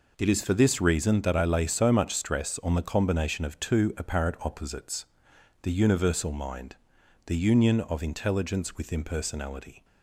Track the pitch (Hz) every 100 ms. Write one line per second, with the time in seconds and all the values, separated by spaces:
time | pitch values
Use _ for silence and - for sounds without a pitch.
0 | _ - 101 98 - 98 131 - 87 80
1 | 107 107 92 85 85 85 82 - 117 117
2 | - - - 71 73 - 87 87 - 104
3 | 95 82 76 - 76 - - 117 107 -
4 | - 90 82 - 80 - 69 71 - -
5 | - _ _ - _ _ 92 87 107 92
6 | 90 85 82 73 69 64 65 - _ _
7 | _ _ - 85 101 120 113 113 - 80
8 | 80 73 104 98 90 98 87 - 85 80
9 | 78 80 - 76 69 67 - - _ _